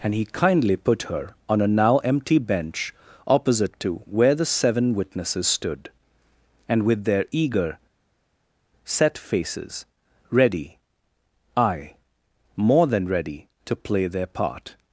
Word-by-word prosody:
And 105 Hz, -, -1 dB
he 110 Hz, 0 st, -1 dB
kindly 155 Hz, -, +3 dB
put -, -, 0 dB
her -, -, -7 dB
on 110 Hz, -1 st, +2 dB
a 100 Hz, -, +2 dB
now 110 Hz, +5 st, +5 dB
empty 140 Hz, +4 st, +2 dB
bench 90 Hz, -, -4 dB, 0.3 s
opposite 125 Hz, -7 st, +2 dB
to 95 Hz, -4 st, -2 dB
where 115 Hz, +7 st, +4 dB
the 165 Hz, +2 st, -1 dB
seven 120 Hz, -2 st, +2 dB
witnesses 95 Hz, -2 st, -3 dB
stood -, -, -1 dB, 0.8 s
and 115 Hz, -2 st, +1 dB
with 110 Hz, -1 st, +1 dB
their 100 Hz, -2 st, +1 dB
eager, 125 Hz, -, -1 dB, 1.1 s
set -, -, +2 dB
faces, -, -, -5 dB, 0.4 s
ready, 120 Hz, -, +2 dB, 0.8 s
aye, 90 Hz, -12 st, 0 dB, 0.6 s
more 150 Hz, +11 st, +5 dB
than 100 Hz, -7 st, -1 dB
ready, 80 Hz, -5 st, -4 dB, 0.2 s
to -, -, -3 dB
play 95 Hz, -3 st, -2 dB
their 90 Hz, 0 st, -4 dB
part. 90 Hz, -, -6 dB
105 Hz, 130 wpm, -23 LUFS, 95-125 Hz, 1.1 s, now